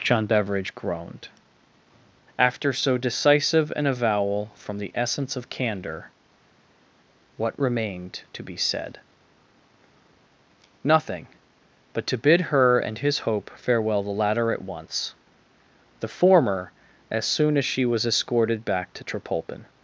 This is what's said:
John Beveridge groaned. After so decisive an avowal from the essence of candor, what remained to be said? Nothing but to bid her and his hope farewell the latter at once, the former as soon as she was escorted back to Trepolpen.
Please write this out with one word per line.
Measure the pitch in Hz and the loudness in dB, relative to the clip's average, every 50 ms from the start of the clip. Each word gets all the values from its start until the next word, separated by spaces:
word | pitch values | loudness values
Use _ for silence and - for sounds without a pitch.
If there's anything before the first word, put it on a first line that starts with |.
John | - - 123 113 110 | 4 4 2 2 4
Beveridge | 104 113 107 101 98 101 98 92 - - | 4 2 2 2 2 -2 -2 -2 -4 -10
groaned. | - - 104 87 82 85 - - - - - - _ _ _ _ _ _ _ _ _ _ _ _ _ _ _ _ _ _ - _ - | -6 -6 -4 -4 -4 -6 -12 -14 -16 -18 -20 -20 _ _ _ _ _ _ _ _ _ _ _ _ _ _ _ _ _ _ -14 _ 0
After | 123 123 - - - 143 123 | 0 0 0 0 -2 -2 -2
so | - - 139 127 | 0 0 0 0
decisive | 123 123 123 - - - 147 147 151 147 - - 160 151 151 - | 2 0 -2 -4 2 4 4 4 4 2 2 2 0 0 0 -2
an | - 147 | -2 0
avowal | 143 131 123 120 113 104 104 101 101 101 104 104 107 - | 0 0 0 0 2 2 2 0 0 -2 -2 -4 -6 -12
from | - - - 101 101 | -14 -10 -8 -6 -6
the | 104 - - | -6 -4 -2
essence | 113 123 120 - - 139 127 - | -2 -2 -2 -2 -4 -4 -6 -6
of | 127 117 _ | -10 -8 _
candor, | - - 131 117 104 95 87 82 80 - - - _ _ _ _ _ _ _ _ _ _ _ _ _ _ _ _ _ _ _ _ _ _ _ _ _ | -6 -4 -4 -2 -2 -4 -6 -8 -10 -10 -12 -16 _ _ _ _ _ _ _ _ _ _ _ _ _ _ _ _ _ _ _ _ _ _ _ _ _
what | - 110 113 - | -4 -4 -4 0
remained | - 143 127 120 117 110 104 95 90 90 92 - - - _ - | 0 0 0 2 0 -2 -4 -6 -8 -10 -10 -12 -14 -16 _ -14
to | - | -12
be | - 92 92 - | -10 -10 -6 -4
said? | - - - 95 82 85 - - _ _ _ _ _ _ _ _ _ _ _ _ _ _ _ _ _ _ _ _ _ _ _ _ _ _ _ _ _ _ _ _ - _ _ _ - | -4 -2 -2 -4 -6 -8 -12 -16 _ _ _ _ _ _ _ _ _ _ _ _ _ _ _ _ _ _ _ _ _ _ _ _ _ _ _ _ _ _ _ _ -20 _ _ _ 2
Nothing | 147 156 156 - - 95 82 73 - - _ _ _ _ _ _ _ _ _ _ _ _ | 2 2 4 2 -2 -8 -8 -10 -16 -20 _ _ _ _ _ _ _ _ _ _ _ _
but | 117 110 | -4 -2
to | - 135 113 | -2 -4 2
bid | - 135 165 175 | 4 4 6 6
her | 160 - 156 139 127 123 123 120 | 4 2 2 4 6 6 6 4
and | - 104 110 - | 2 0 -4 -2
his | 135 147 143 - | -2 -2 -2 0
hope | - 120 110 104 - - - - - | 0 0 -2 -2 -4 -8 -20 -6 0
farewell | - 120 117 110 110 107 101 | 0 2 2 2 2 0 0
the | 101 101 | 0 -2
latter | 101 104 107 104 107 117 117 113 | -2 0 0 2 2 2 0 0
at | 110 - | -2 -2
once, | - 95 87 80 80 - - - - - - _ _ _ _ _ _ _ _ _ _ _ _ _ _ _ _ _ | -6 -8 -10 -10 -10 -8 -6 -6 -6 -6 -12 _ _ _ _ _ _ _ _ _ _ _ _ _ _ _ _ _
the | - 107 | -8 -8
former | - - 175 185 190 175 131 107 98 92 90 - _ _ _ _ _ _ _ _ | 0 4 6 8 8 6 6 4 0 -2 -6 -10 _ _ _ _ _ _ _ _
as | 104 113 - | -4 -2 -2
soon | - - - 151 151 151 | -2 0 2 2 2 2
as | 143 135 | 2 0
she | - - 127 127 | 0 0 0 0
was | 120 120 110 107 | 2 2 0 0
escorted | 120 110 - - - 123 117 113 110 117 107 110 | 0 -2 -2 -2 0 2 2 2 2 0 -2 -2
back | - 95 90 92 - _ | -2 -2 -2 -2 -6 _
to | - | -14
Trepolpen. | - - - 104 _ - 95 82 - - - - - - _ _ | -10 -8 -8 -8 _ -4 -4 -4 -4 -6 -12 -14 -14 -20 _ _